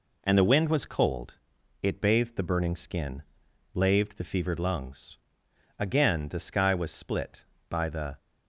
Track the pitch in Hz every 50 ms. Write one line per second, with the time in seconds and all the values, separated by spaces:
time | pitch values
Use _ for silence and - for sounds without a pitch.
0 | _ _ _ _ _ 98 98 98 95 98 131 151 160 151 156 147 - - - -
1 | 123 78 65 62 60 - - _ _ _ _ _ _ _ _ _ - 98 87 -
2 | - 104 110 117 120 117 - - 90 92 92 90 87 85 85 - - - - 87
3 | 76 69 65 69 - _ _ _ _ _ _ _ _ _ _ 90 95 95 98 101
4 | 104 101 - - 107 - - 92 82 90 85 78 87 92 92 73 67 67 67 -
5 | - - - _ _ _ _ _ _ _ _ _ _ _ _ - 107 95 104 139
6 | 147 110 87 78 73 73 - 85 - - - 101 95 98 95 87 85 80 - -
7 | - - 113 90 69 - - - - _ _ _ _ _ 85 82 82 82 78 80
8 | 76 71 69 - _ _ _ _ _